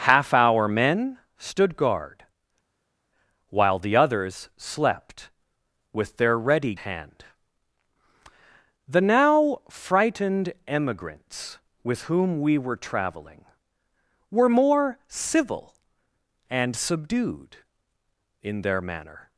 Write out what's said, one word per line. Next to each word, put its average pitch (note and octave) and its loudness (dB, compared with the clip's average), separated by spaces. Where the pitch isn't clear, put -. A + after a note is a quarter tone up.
Half C3+ 4
our A#2 4
men D#3+ 0
stood - -2
guard, F#2+ -4
while G2 2
the G#2 0
others A2 0
slept - -6
with G#2+ -6
their A#2 2
ready C3+ 0
hand. E2 -12
The E3 2
now C#4+ 4
frightened G3 0
emigrants G2 -6
with A#2+ -4
whom F3 0
we D3+ 2
were B2+ -6
traveling E2+ -6
were A#3+ 4
more C#4 2
civil - -4
and B2 -2
subdued D#3 -6
in G#2 -6
their F#2+ -2
manner. D#2+ -12